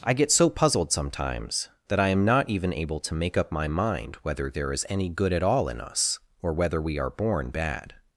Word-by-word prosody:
I 120 - +3
get 145 +3 +3
so 170 +1 +8
puzzled 130 - +2
sometimes 70 -3 -2 0.2
that 100 - +1
I 100 - +5
am 95 +1 +3
not 130 +4 +4
even 95 -4 -1
able 80 -1 -4
to 80 - -4
make 85 +2 -3
up - - 0
my 75 0 -2
mind 75 +1 -2
whether 70 -1 -4
there 70 -1 -4
is 70 - -1
any 95 -2 -2
good 95 +2 -1
at 85 - +1
all - - +3
in - - -7
us, - - +1 0.2
or 85 -2 -2
whether 85 -1 0
we 80 -2 -3
are 65 -2 -2
born 100 - -2
bad. 75 -1 -5
85 Hz, 230 wpm, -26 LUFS, 75-100 Hz, 0.2 s, so